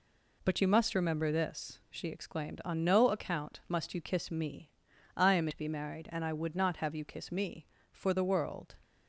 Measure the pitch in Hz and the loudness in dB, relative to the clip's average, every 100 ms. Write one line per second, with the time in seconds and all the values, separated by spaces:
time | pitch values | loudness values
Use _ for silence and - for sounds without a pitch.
0 | _ _ _ _ - - 185 208 226 190 | _ _ _ _ -2 2 4 4 4 0
1 | 175 156 156 160 160 - - - _ - | 2 2 2 2 0 -4 -12 -14 _ -8
2 | 165 156 - 165 151 160 - 165 170 202 | -8 -8 -6 -6 -4 -6 -4 0 4 6
3 | 247 208 - 165 147 - - 170 - 175 | 6 2 -2 -4 -4 -12 -4 -4 -2 -8
4 | - 175 - 160 156 - - _ _ - | -2 -2 -2 -4 -4 -6 -18 _ _ -20
5 | - - 190 185 160 - 151 151 147 151 | -14 2 4 4 2 -2 -4 -4 -6 -8
6 | 160 165 160 156 165 170 190 160 156 156 | -8 -4 -2 -2 -2 0 0 0 -2 -2
7 | 147 - - 180 196 - - _ _ - | -6 -10 -4 -2 -2 -6 -18 _ _ -4
8 | 190 185 185 185 143 - - - _ _ | 0 2 2 0 0 -6 -12 -20 _ _